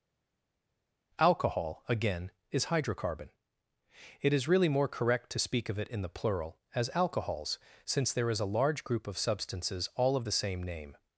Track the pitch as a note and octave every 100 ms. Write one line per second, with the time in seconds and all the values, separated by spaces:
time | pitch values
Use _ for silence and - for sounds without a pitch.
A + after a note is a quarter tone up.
0 | _ _ _ _ _ _ _ _ _ _
1 | _ - E3 F3 G#2+ - D#2+ - - A#2
2 | G#2+ F2 F2+ _ _ C#3 - E3 B2+ G2
3 | F2+ D2+ D2+ _ _ _ _ _ _ -
4 | - - C#3+ C#3+ B2 F#3+ F3 C#3 C#3 -
5 | A#2 B2 - - - B2 A2 G2+ G#2 A2+
6 | F#2 - A2+ F#2 D#2+ - _ B2+ A#2+ E3+
7 | F3+ B2 F#2+ D2+ D2+ - - - - -
8 | B2+ - A#2 G#2+ G2+ G#2+ C#3 D3 - A#2
9 | - F#2 - G#2 - F#2+ - F#2 F2+ -
10 | B2+ C3+ A#2 - G#2 F2+ F2+ E2 D2 -
11 | _